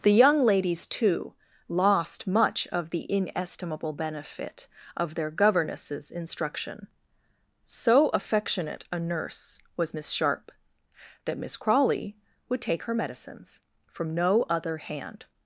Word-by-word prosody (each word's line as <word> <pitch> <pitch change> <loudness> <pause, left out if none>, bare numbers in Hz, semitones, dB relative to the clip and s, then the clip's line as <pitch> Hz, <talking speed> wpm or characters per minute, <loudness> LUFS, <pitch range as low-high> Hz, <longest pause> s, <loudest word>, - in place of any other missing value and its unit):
The 205 - +7
young 275 +7 +8
ladies, 190 -7 +3
too, 205 -7 0 0.3
lost 180 -1 +3
much 215 +3 +3
of 175 -2 -3
the 170 0 -4
inestimable 180 -5 -2
benefit 155 -1 -7 0.3
of 170 -2 -2
their 155 -1 -2
governess's 160 -6 +1
instruction, 170 +4 -5 0.8
So 275 +4 +5
affectionate 195 -7 -1
a 175 - -2
nurse 170 -1 -4 0.2
was 170 -2 -1
Miss 155 -1 -4
Sharp, - - +1 0.7
that - - -3
Miss - - -5
Crawley 215 -3 +2 0.3
would 250 0 -1
take 165 -8 -1
her 230 - -3
medicines 145 - -5 0.3
from 160 -1 -6
no 180 +7 +3
other 165 -1 -1
hand. 150 -1 -9
175 Hz, 125 wpm, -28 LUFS, 160-210 Hz, 0.8 s, young